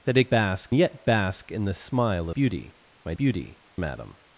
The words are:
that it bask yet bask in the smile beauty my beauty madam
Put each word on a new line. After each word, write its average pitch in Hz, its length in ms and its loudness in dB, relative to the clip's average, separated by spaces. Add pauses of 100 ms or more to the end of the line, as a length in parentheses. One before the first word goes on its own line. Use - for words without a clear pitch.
that 127 140 2
it 131 140 4
bask 107 460 0
yet 156 320 0
bask 101 460 0
in 104 140 -4
the 95 100 -2
smile 98 580 -2
beauty 98 440 -2 (280)
my 82 100 -4
beauty 92 440 -2 (160)
madam 58 440 -6 (180)